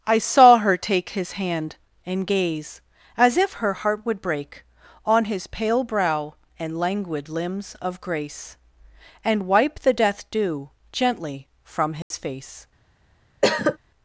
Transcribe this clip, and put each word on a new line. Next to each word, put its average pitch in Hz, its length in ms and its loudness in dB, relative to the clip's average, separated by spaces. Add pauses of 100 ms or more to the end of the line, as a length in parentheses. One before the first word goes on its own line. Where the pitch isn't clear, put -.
I 226 100 4
saw 247 400 8
her 208 200 2
take 185 320 -2
His 185 240 -6
hand, 170 420 -4 (320)
and 185 180 -4
gaze, 170 560 -4 (340)
as 247 220 4
if 381 160 0
her 202 200 -2
heart 214 300 -4
would 220 160 -4
break, 151 460 -6 (400)
On 220 200 2
his 202 200 -6
pale 233 380 -2
brow 160 500 -2 (240)
and 165 220 -6
languid 175 500 -4
limbs 175 460 -6
of 180 260 -8
grace, 151 560 -8 (680)
And 214 220 0
wipe 214 360 2
the 254 120 4
death 208 380 0
dew 165 400 -2 (200)
gently 156 560 -4 (160)
from 156 300 -2
his 156 240 -12
face. - 480 -10 (1400)